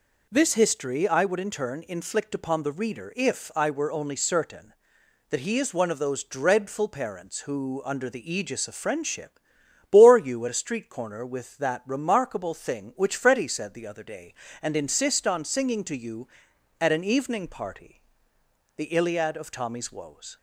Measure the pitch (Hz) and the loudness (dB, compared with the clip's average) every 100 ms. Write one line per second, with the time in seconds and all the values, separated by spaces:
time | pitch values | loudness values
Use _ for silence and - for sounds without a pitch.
0 | _ _ _ 240 320 220 220 - 131 131 | _ _ _ 2 2 4 2 2 -4 0
1 | 190 165 190 180 196 196 123 139 165 175 | 2 2 2 -2 -6 -4 -4 -6 -8 -8
2 | - 220 - 196 - 160 147 147 226 131 | -2 -4 -2 -8 -2 -2 -2 -4 -6 -6
3 | 95 - 254 - - 156 151 139 143 151 | -10 0 0 0 -6 0 0 0 -2 -2
4 | 147 135 - 175 - - - _ _ _ | -4 -4 0 0 -2 -12 -20 _ _ _
5 | _ _ _ 143 151 240 269 170 175 143 | _ _ _ -4 -2 -2 -2 0 0 0
6 | 143 135 - 131 156 214 202 - 208 143 | -2 -2 -8 0 4 4 2 -4 -4 -4
7 | 117 92 95 - - 143 135 135 135 139 | -8 -8 -14 -12 -6 -4 -4 -6 -6 -6
8 | 127 123 165 180 151 127 - - - 294 | -6 -8 -6 -6 -4 -6 -8 -6 -4 -4
9 | 320 - - _ _ _ _ _ _ 202 | -6 -8 -12 _ _ _ _ _ _ 12
10 | 233 247 139 117 120 127 - 226 - - | 12 12 4 -6 -4 -6 -6 -8 -6 -10
11 | 110 104 123 127 117 - 139 123 131 135 | -10 -10 -8 -8 -10 -4 -4 -4 -6 -4
12 | 156 214 254 208 175 160 - 117 101 - | 2 2 2 -6 -6 -6 -6 -8 -10 -2
13 | 190 - 247 262 143 - 104 120 110 107 | -2 4 4 4 0 -6 -8 -12 -14 -14
14 | 104 101 87 - - - 156 151 143 - | -14 -16 -18 -20 -20 -8 -2 -2 0 0
15 | 277 - 214 175 156 269 262 220 180 135 | 0 0 0 -2 -2 -2 0 -2 -4 -6
16 | 117 113 131 - _ _ _ _ 165 160 | -6 -10 -12 -20 _ _ _ _ 2 2
17 | 190 262 254 226 170 - 101 - - _ | 2 0 0 -6 -6 -8 -8 -10 -20 _
18 | _ _ _ _ _ _ _ - 151 165 | _ _ _ _ _ _ _ -10 -2 0
19 | 175 170 156 156 151 - 120 120 120 110 | 0 0 -2 -4 -12 -8 -6 -6 -10 -12
20 | 82 73 - - | -16 -18 -20 -18